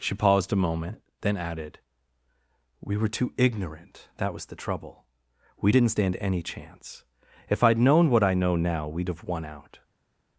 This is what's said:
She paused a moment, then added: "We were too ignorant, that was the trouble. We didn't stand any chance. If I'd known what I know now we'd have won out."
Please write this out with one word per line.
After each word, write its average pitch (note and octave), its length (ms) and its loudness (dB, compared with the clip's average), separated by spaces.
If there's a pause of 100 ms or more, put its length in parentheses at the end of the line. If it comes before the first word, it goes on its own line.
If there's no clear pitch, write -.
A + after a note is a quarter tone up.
She - 140 -4
paused G2 360 2
a G#2+ 40 0
moment, E2+ 440 -2 (220)
then G2+ 160 -2
added: E2 400 -8 (1040)
"We G2+ 160 -4
were G#2+ 100 0
too A2+ 300 -2
ignorant, G2 800 -2
that G2+ 160 -2
was - 140 -10
the - 80 -12
trouble. - 500 -8 (560)
We G#2 100 4
didn't B2 260 4
stand F#2 260 0
any F#2 240 -2
chance. - 640 -14 (440)
If - 160 2
I'd A2+ 140 4
known C#3+ 320 6
what A2+ 120 4
I F#2+ 120 2
know F2+ 220 2
now E2+ 320 -2
we'd E2+ 200 -4
have E2+ 160 -8
won E2+ 220 -6
out." D2+ 320 -16 (600)